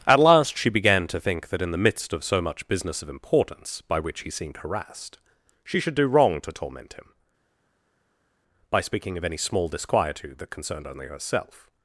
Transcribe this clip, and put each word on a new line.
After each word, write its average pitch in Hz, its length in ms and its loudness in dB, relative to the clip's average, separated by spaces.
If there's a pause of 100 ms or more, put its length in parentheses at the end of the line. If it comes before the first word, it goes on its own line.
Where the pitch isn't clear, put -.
At 139 120 8
last, 156 380 6
she - 120 0
began 101 380 4
to 87 120 -6
think 85 300 -4
that, 90 120 -4
in 87 100 -2
the 82 60 -2
midst 104 340 0
of 78 120 -4
so 95 180 0
much 82 260 -6
business 87 340 -4
of 73 80 -12
importance, - 800 -2
by 82 120 0
which - 220 -8
he - 100 -12
seemed - 260 -10
harassed, - 640 -10 (440)
she - 160 -2
should 160 160 -2
do 139 120 4
wrong 123 340 4
to - 100 -10
torment 65 420 -12
him, - 160 -20 (1600)
by 98 100 2
speaking 95 360 -6
of 85 80 -4
any 82 120 -2
small 87 320 -2
disquietude 78 680 -2
that 90 120 -12
concerned 76 360 -10
only 67 200 -12
herself. - 640 -6 (140)